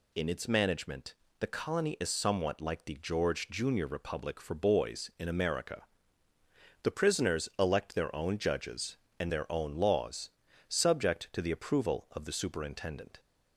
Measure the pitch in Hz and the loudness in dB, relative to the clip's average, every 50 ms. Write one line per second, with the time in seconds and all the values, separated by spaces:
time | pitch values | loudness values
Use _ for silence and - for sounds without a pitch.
0 | _ _ _ 85 78 80 87 - - - 113 110 104 95 87 80 - - 69 67 | _ _ _ -2 -2 -2 -2 -4 0 2 4 4 4 4 2 0 -4 -8 -10 -10
1 | - - - _ _ _ _ _ 107 - - - - 156 160 170 160 151 - _ | -10 -16 -18 _ _ _ _ _ -6 -4 -4 -8 -4 -2 -2 0 0 -2 -2 _
2 | 90 - - - - 104 101 95 82 73 - - 78 78 82 - _ - 76 71 | -4 -4 -2 0 2 2 2 2 0 -2 -2 -4 -4 -4 -4 -4 _ -10 -10 -8
3 | - - 82 82 85 85 82 - - - 87 92 117 135 131 101 80 67 71 71 | -6 -2 0 2 2 2 2 0 -6 -8 -4 -2 0 0 2 0 0 -2 -4 -8
4 | - - 87 73 65 71 71 - - - 82 76 98 101 104 92 65 57 57 - | -6 -6 -8 -6 -6 -6 -8 -8 -8 -8 -6 2 4 6 6 6 4 0 -4 -10
5 | - - _ - 82 85 85 87 90 85 76 64 - - - - - _ _ _ | -12 -12 _ -6 -4 -2 0 2 2 2 0 -2 -4 -8 -12 -12 -12 _ _ _
6 | _ _ _ _ _ _ _ _ _ _ _ _ - - _ _ - 110 - - | _ _ _ _ _ _ _ _ _ _ _ _ -20 -20 _ _ -2 -2 0 4
7 | 196 202 196 - 131 98 82 80 - - _ - 98 92 95 101 - - - - | 4 4 4 4 4 4 4 2 -2 -4 _ 2 4 4 4 2 2 0 -2 -2
8 | 82 - - 73 80 90 101 104 - 87 71 69 - 65 60 60 - - - _ | -2 -2 -2 -2 -2 -2 -2 0 0 0 0 0 -4 -8 -10 -8 -10 -10 -12 _
9 | _ _ _ _ 85 85 85 76 - - 85 82 80 76 73 80 95 104 92 67 | _ _ _ _ -2 -2 0 -2 -2 -2 -2 -2 -2 -2 0 2 4 4 4 2
10 | 58 58 - - - - _ _ _ _ _ - _ _ - - - 170 170 143 | 0 -4 -8 -10 -12 -12 _ _ _ _ _ -20 _ _ -2 2 4 4 4 4
11 | 110 90 82 - - - - - 85 82 80 - - - 151 143 120 85 69 - | 4 2 2 0 -6 -6 -6 -2 0 0 -2 -2 0 0 2 2 4 2 0 0
12 | - _ - 85 76 - - - - 90 - 82 76 73 73 - - 82 73 67 | -2 _ -10 -8 -6 -4 -4 -2 -4 -4 -4 -4 -6 -6 -6 -6 -6 -6 -8 -8
13 | - - - - _ _ _ _ _ _ _ | -12 -16 -20 -20 _ _ _ _ _ _ _